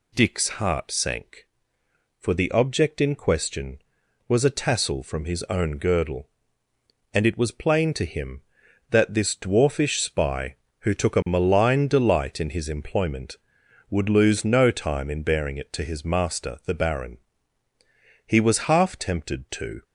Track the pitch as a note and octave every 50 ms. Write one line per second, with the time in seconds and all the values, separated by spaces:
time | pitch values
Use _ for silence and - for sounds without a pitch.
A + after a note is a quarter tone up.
0 | _ _ _ - A#2 F#2 _ - - - - - A2 F#2+ D#2 C2 - - - -
1 | - C#2 A#1+ A1+ - _ - - _ _ _ _ _ _ _ _ _ _ _ _
2 | _ _ _ _ - - F2+ F2 F2+ - - A2 B2+ C3+ B2+ - D#3 D3 _ -
3 | D3 C#3+ C#3+ - - - E2+ D#2 - - - - C2+ C2 C2 - _ _ _ _
4 | _ _ _ _ _ _ A#2+ A#2+ B2 C#3+ - - - D#3+ B2 G2+ - - D2 C2+
5 | B1+ - - D#2+ D2+ E2+ F2 E2+ - - G2+ F#2 E2+ D#2 D2 D2 - F2+ F2+ E2+
6 | D#2+ - C#2 B1 - _ _ _ _ _ _ _ _ _ _ _ _ _ _ _
7 | _ _ - G#2 G#2 A2+ G#2+ - A#2+ A2 - _ - E3 D#3 D#3+ D#3+ D#3+ D3+ -
8 | F2 D#2 - D#2+ C#2 C2 C2 C2 _ _ _ _ _ _ _ _ _ _ - A2+
9 | G#2+ - G#2 A2 G#2 - - _ - F#2+ F#2+ A2 C#3 D3 - - D3+ C#3 - -
10 | - - _ F#2+ E2 C#2+ C2+ C2 C2 B1+ - _ _ _ _ _ - - G2+ -
11 | - A2+ - G#2 F2+ F2 F2+ F2+ F2+ F#2 G2 G2 A2 B2 C3 C#3 C#3+ C3+ D3 C#3
12 | B2 G#2+ F2+ D#2 C#2 C2+ _ - D#2+ D2+ - F2 D2+ D#2 D#2 D2 - - - G#2
13 | F#2+ E2 C#2 C2 C2 - - _ _ _ _ _ _ _ _ _ _ _ G2 G2+
14 | G2+ G2+ G#2 G#2 G#2+ G#2+ G#2+ - - G#2+ A#2 B2+ C3 A#2+ A2 - - D#2 C#2+ C#2
15 | C#2 C#2+ D2 D#2 D2+ D#2+ D#2 D#2 D2 C#2+ C#2 C#2+ - _ - - F2 E2+ E2 D2+
16 | D2 E2 F2 F2+ F2+ E2 - - - C#2 A#1 - _ - F2+ D#2 E2 E2 D#2 C2+
17 | B1+ B1 A#1+ - _ _ _ _ _ _ _ _ _ _ _ _ _ _ _ _
18 | _ _ _ _ _ - A2 A2+ G#2+ A2+ A2 - - - D#3 E3+ F#3 F3+ - -
19 | - - F2+ E2 - - C#2 C2 C2 _ - - C2+ A1 G#1+ A1 _ _